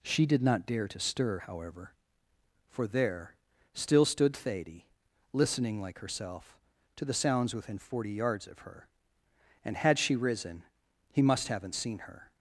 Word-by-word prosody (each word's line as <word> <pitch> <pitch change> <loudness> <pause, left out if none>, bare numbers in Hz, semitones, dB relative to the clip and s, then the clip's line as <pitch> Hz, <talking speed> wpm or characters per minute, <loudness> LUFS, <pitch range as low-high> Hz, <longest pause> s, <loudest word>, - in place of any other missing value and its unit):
She 155 - +3
did 145 -3 +4
not 125 -3 +3
dare 115 -3 -2
to 100 - -12
stir, 115 -8 0
however, 85 +1 -12 0.8
for 120 -3 -3
there 100 -8 -1 0.4
still 150 0 +6
stood 140 -1 +3
Thady, 85 - -7 0.5
listening 125 -6 +1
like 95 -2 -10
herself - - -9 0.4
to - - -6
the - - -2
sounds 125 -5 +2
within 105 -3 -8
forty 110 -1 -6
yards 110 -2 -2
of - - -19
her; - - -18 0.8
and - - -6
had 150 -2 +5
she 145 -2 +4
risen 110 -9 -3 0.5
he 140 - +3
must 130 -1 +4
haven't 100 -5 -5
seen 110 -4 -3
her. - - -17
115 Hz, 155 wpm, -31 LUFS, 95-130 Hz, 0.8 s, still